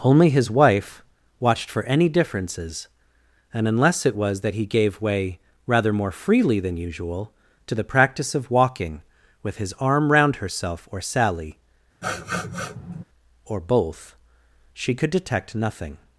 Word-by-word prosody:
Only 150 Hz, +7 st, +8 dB
his 135 Hz, -5 st, +2 dB
wife 110 Hz, -6 st, +4 dB, 0.4 s
watched 120 Hz, -2 st, +1 dB
for 110 Hz, -, -3 dB
any 150 Hz, +8 st, +3 dB
differences, 90 Hz, -, -3 dB, 0.7 s
and 110 Hz, -1 st, -1 dB
unless 160 Hz, +9 st, +3 dB
it 105 Hz, -, +2 dB
was 100 Hz, -2 st, -2 dB
that 110 Hz, -2 st, -2 dB
he 110 Hz, 0 st, -3 dB
gave 105 Hz, -1 st, 0 dB
way 95 Hz, -4 st, -2 dB, 0.3 s
rather 115 Hz, -3 st, +3 dB
more 100 Hz, -2 st, -1 dB
freely 195 Hz, -, +2 dB
than 90 Hz, -2 st, -5 dB
usual 85 Hz, +4 st, -8 dB, 0.3 s
to -, -, -5 dB
the -, -, -2 dB
practice 135 Hz, +2 st, +3 dB
of 135 Hz, -6 st, -4 dB
walking 120 Hz, -, +1 dB, 0.4 s
with -, -, -7 dB
his 100 Hz, -3 st, -6 dB
arm 145 Hz, +2 st, +2 dB
round 145 Hz, -3 st, +6 dB
herself 85 Hz, -3 st, -6 dB
or 95 Hz, -, -8 dB
Sally, 90 Hz, -, -1 dB, 1.9 s
or -, -, -6 dB
both, 85 Hz, -2 st, -1 dB, 0.6 s
she 125 Hz, -, -2 dB
could 155 Hz, +5 st, -2 dB
detect 185 Hz, -9 st, -3 dB
nothing. 105 Hz, -9 st, -5 dB
110 Hz, 140 wpm, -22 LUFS, 95-135 Hz, 1.9 s, Only